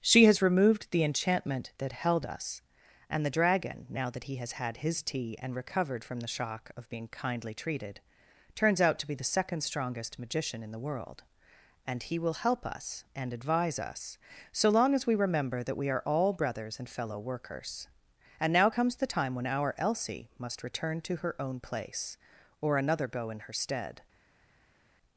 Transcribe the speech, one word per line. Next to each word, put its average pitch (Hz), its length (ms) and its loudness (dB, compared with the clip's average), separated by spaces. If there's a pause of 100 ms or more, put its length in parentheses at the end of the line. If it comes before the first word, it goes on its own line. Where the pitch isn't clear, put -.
She 233 240 10
has 208 160 8
removed 196 480 6
the 165 140 2
enchantment 147 720 -2
that 135 140 -4
held 170 340 0
us; - 380 -10 (440)
and 156 160 -2
the 147 60 0
dragon, 156 580 0
now 131 220 -4
that 120 140 -8
he 135 140 -6
has 123 160 -8
had 117 240 -4
his 156 260 -2
tea 117 360 -4
and 127 160 -6
recovered 127 480 -2
from 123 180 -8
the 117 60 -8
shock 113 480 -6
of 120 140 -14
being 113 200 -8
kindly 117 440 -6
treated, 123 480 -8 (540)
turns 202 260 4
out 170 180 6
to 143 80 -6
be 147 60 -2
the 127 100 -6
second 175 380 0
strongest 123 560 -4
magician 123 460 -4
in 110 80 -8
the 110 80 -8
world, 131 440 -8 (600)
and 123 180 -4
he 170 140 -2
will 165 160 0
help - 320 0
us - 380 -8 (120)
and 127 160 -4
advise 151 460 0
us, - 400 -8 (340)
so - 200 4
long 247 240 6
as 262 100 0
we 233 80 4
remember 151 500 2
that 123 140 -2
we 139 120 0
are 135 140 0
all 175 300 2
brothers 117 460 -4
and 123 100 -8
fellow 107 300 -6
workers. - 680 -8 (520)
And 160 120 2
now 185 200 6
comes 240 280 2
the 262 100 0
time 135 280 0
when 123 140 -2
our 139 300 0
Elsie 156 600 -2
must 123 240 -8
return 160 380 -4
to 180 160 -2
her 170 260 -4
own 131 160 -4
place, - 580 -6 (440)
or 147 180 2
another 143 300 2
go 117 220 -4
in 110 100 -8
her 113 120 -14
stead. 110 500 -6 (1120)